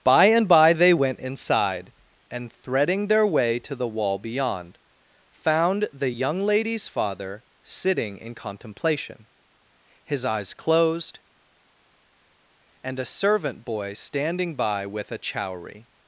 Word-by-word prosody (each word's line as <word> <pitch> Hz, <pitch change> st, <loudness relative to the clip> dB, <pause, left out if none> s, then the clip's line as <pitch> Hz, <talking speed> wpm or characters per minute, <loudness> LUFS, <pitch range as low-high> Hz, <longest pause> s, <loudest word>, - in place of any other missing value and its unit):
By -, -, +7 dB
and 225 Hz, +1 st, +5 dB
by, 165 Hz, -2 st, +8 dB
they 175 Hz, +1 st, +6 dB
went 135 Hz, -6 st, +1 dB
inside; 130 Hz, +1 st, 0 dB, 0.4 s
and 120 Hz, -1 st, -8 dB
threading 165 Hz, +11 st, -1 dB
their 215 Hz, 0 st, +5 dB
way 120 Hz, -, +1 dB
to 140 Hz, -, -8 dB
the 125 Hz, -2 st, -3 dB
wall 105 Hz, -3 st, -2 dB
beyond, 115 Hz, -5 st, -5 dB, 0.5 s
found 175 Hz, +7 st, 0 dB
the 135 Hz, -2 st, -2 dB
young 135 Hz, +10 st, -2 dB
lady's 220 Hz, +2 st, +1 dB
father 100 Hz, +2 st, -5 dB, 0.2 s
sitting 110 Hz, -, +1 dB
in 115 Hz, +1 st, -12 dB
contemplation, 110 Hz, +4 st, -5 dB, 0.8 s
his 140 Hz, -3 st, -2 dB
eyes 105 Hz, -5 st, -2 dB
closed, 165 Hz, 0 st, 0 dB, 1.6 s
and 130 Hz, 0 st, -7 dB
a 130 Hz, -, -3 dB
servant 195 Hz, -, +1 dB
boy 100 Hz, -3 st, -6 dB
standing 165 Hz, -, -2 dB
by 100 Hz, -5 st, -2 dB
with 105 Hz, +1 st, -8 dB
a -, -, -6 dB
chowry. 95 Hz, +4 st, -7 dB
130 Hz, 125 wpm, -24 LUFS, 110-170 Hz, 1.6 s, by